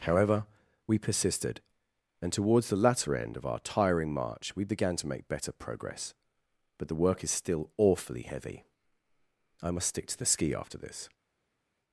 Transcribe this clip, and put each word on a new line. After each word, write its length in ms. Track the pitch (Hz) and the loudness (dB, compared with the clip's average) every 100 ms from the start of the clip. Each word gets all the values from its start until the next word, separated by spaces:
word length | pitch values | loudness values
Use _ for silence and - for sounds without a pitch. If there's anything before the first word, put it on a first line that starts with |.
However, 460 | - 87 104 107 107 _ _ _ - | 4 4 4 2 0 _ _ _ 0
we 100 | 110 | 0
persisted, 640 | - 104 95 - 62 - _ _ _ _ _ _ | 2 0 0 0 -4 -6 _ _ _ _ _ _
and 100 | 87 | -4
towards 360 | 95 104 117 117 | 0 4 4 4
the 140 | 98 | 4
latter 320 | 120 123 76 | 4 4 0
end 220 | 65 57 62 | -2 -2 -6
of 80 | |
our 140 | 64 58 | -6 -6
tiring 520 | - - 98 85 78 | -2 2 4 4 2
march 440 | 71 60 55 - | -2 -4 -6 -10
we 80 | - | -6
began 320 | 101 107 95 | -4 0 0
to 120 | 85 73 | -2 -4
make 200 | 65 - | -8 -6
better 240 | 76 - | -6 -6
progress, 640 | - - 57 - - - _ _ _ _ _ _ - | -10 -10 -8 -8 -10 -14 _ _ _ _ _ _ -12
but 80 | 73 | -6
the 80 | |
work 280 | 80 90 92 | 2 2 2
is 60 | 78 | -2
still 420 | - - 82 78 - | -2 -2 -4 -4 4
awfully 460 | 104 90 - 60 | 6 6 -2 -8
heavy. 400 | 57 65 60 50 _ _ _ _ _ _ _ _ _ _ | -6 -8 -8 -12 _ _ _ _ _ _ _ _ _ _
I 80 | 85 | -4
must 200 | 90 - | -2 -2
stick 180 | - - | -4 -6
to 100 | - | -4
the 80 | |
ski 300 | - - 80 | 0 2 2
after 240 | 53 - - | -2 -6 -12
this. 320 | - - - _ _ _ _ _ _ _ _ | -14 -14 -16 _ _ _ _ _ _ _ _